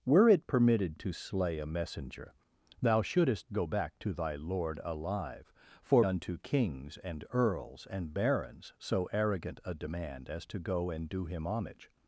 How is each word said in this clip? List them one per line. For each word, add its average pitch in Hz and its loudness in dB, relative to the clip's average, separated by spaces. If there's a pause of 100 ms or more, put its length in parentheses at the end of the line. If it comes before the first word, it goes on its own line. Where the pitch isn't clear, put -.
"Were 175 8
it 202 6
permitted 113 4
to 92 -2
slay 90 -2
a 76 -4
messenger, 78 -6 (480)
thou 110 4
shouldest 135 2
go 101 0
back 82 -2
to 101 -4
thy 78 -2
lord 82 -2
alive, 82 -6 (300)
for 123 6
unto 92 0
Kings, 73 -2
and 82 -6
Earls, 87 0
and 87 -4
Barons, 110 -2
so - 0
arrogant 101 0
a 92 -4
demand 76 -6
as 82 -6
to - -8
go 90 -2
and 80 -4
do 95 -4
him 80 -4
homage." 104 -6 (180)